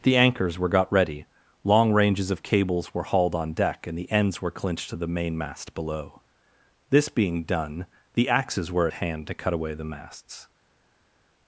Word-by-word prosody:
The 130 -1 +6
anchors 125 -9 +4
were 90 0 0
got 95 0 +3
ready, 80 -7 +2 0.4
long 110 +2 +6
ranges 100 -2 +3
of 95 - -2
cables 95 -4 0
were - - -3
hauled 90 -3 +2
on 80 -1 -3
deck, - - -1
and 85 - -7
the 90 +1 -8
ends 100 -4 +2
were 90 - -2
clinched 85 0 -5
to - - -7
the 85 0 -5
mainmast 80 -4 -5
below; 80 -2 -7 0.7
this 145 +2 +6
being 90 - 0
done, 80 0 -4 0.3
the 120 +1 +3
axes 120 -8 0
were 85 -1 +2
at 80 - -4
hand 80 -3 -5
to - - -5
cut 90 - -3
away 80 -2 -3
the 80 +1 -10
masts. 75 -1 -13
90 Hz, 185 wpm, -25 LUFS, 80-100 Hz, 0.7 s, The